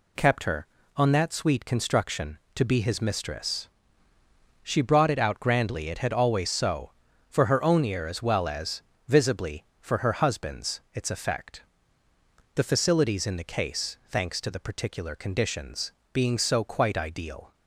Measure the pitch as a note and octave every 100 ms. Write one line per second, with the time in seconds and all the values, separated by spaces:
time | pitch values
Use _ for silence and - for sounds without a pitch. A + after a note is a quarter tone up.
0 | _ - C#3+ - - D2+ - _ _ -
1 | C#3 C#3+ E3 - D#3+ C3 - A#2+ - A#2+
2 | - - D2+ D#2 _ - A#2+ B2 G#2+ G2+
3 | G#2+ - - C#2 - - - _ _ _
4 | _ _ _ _ _ _ - D#3+ A#2+ D3+
5 | D#3 C3+ A2+ G2+ B2 A#2+ A2 D#2+ D#2 E2
6 | B2 A2+ B2 G#2+ F2 - A2 D2+ B1+ _
7 | _ _ _ - A2 C3 D3+ E3+ B2 F#2
8 | D#2+ F2 A#2 G#2 E2+ D2 D#2+ - _ _
9 | - D3 B2 G#2 F2 D2+ _ _ - A2+
10 | A#2+ - D3 - D#2 B1+ - - _ A2+
11 | - F2+ - D2+ - - _ _ _ _
12 | _ _ _ _ _ - - B2+ - E3
13 | B2+ G2 G#2 F2+ D#2+ - D#2 - - -
14 | _ A#2 F2+ - - F#2+ - - A2+ -
15 | E2 D2+ G#2 F#2 A2 - C2 - - _
16 | _ C3 B2 A#2+ - B2 G#2+ - A#2 F#2
17 | D#2+ E2 E2 - - _